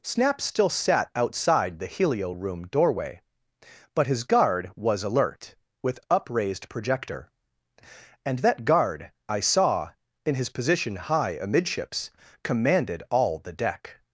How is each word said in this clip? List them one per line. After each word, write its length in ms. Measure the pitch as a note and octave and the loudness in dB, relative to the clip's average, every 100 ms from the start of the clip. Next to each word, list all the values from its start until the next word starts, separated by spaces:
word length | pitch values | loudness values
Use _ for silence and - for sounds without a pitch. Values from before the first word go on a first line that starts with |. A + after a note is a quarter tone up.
Snap 380 | - - C4 C#4 | -4 2 2 0
still 280 | - - F#3+ | -2 2 2
sat 420 | - - D3 - | 2 2 2 2
outside 640 | A#2+ A#2+ - - D3+ F#2 E2 | 0 -2 0 2 2 2 -4
the 80 | |
helio 460 | F#2 - F3+ A2+ F#2 | -10 0 0 2 -2
room 400 | F2 F#2+ F2 F2 | -4 -4 -6 -2
doorway. 520 | C3+ E3 G2 D2 - _ _ _ _ - - _ | 2 2 2 -4 -10 _ _ _ _ -20 -20 _
But 120 | - C3 | -2 0
his 180 | B2 | 0
guard 460 | A#2+ A#3 C#3+ F2+ F#2 | 2 4 4 2 -4
was 300 | - G#2+ G2+ | -4 -2 0
alert, 500 | G2+ A#2+ F#2+ - - _ _ _ | 0 0 0 -4 -20 _ _ _
with 220 | B2+ B2+ _ | -6 -6 _
upraised 560 | F#3 - A#2 G2+ F#2 - | -2 0 -2 0 -4 -8
projector. 640 | A#2+ G#2+ C3 - C#2+ - _ _ _ _ _ - - - _ | -8 -4 -4 -4 -10 -12 _ _ _ _ _ -20 -20 -20 _
And 140 | C#3 B2+ | -6 0
that 260 | G3+ - | 0 2
guard, 480 | A#2 E3 A2 D#2 E2 _ - | 2 4 2 -4 -12 _ -6
I 100 | G#2 | -2
saw, 520 | - F#3+ F3+ F#2+ D#2+ _ _ _ | 2 2 2 2 -4 _ _ _
in 100 | - | -2
his 140 | C3 B2 | -2 -2
position 480 | - B2 E3+ A#2 F#2+ | -2 0 0 -2 -8
high 400 | F2 D#3 A2 D#2 | -2 0 0 -4
amidships, 760 | G2 C#3+ F3+ - - - - _ - _ | 0 0 0 -6 -6 -8 -10 _ -20 _
commanded 600 | - A#2+ B2 F3+ G#2 E2+ - | -4 0 2 2 0 -8 -2
all 300 | B2 A2+ D#2+ | 0 0 -2
the 140 | - | -8
deck. 480 | D#2+ A2+ - - - _ | -4 -4 -4 -16 -20 _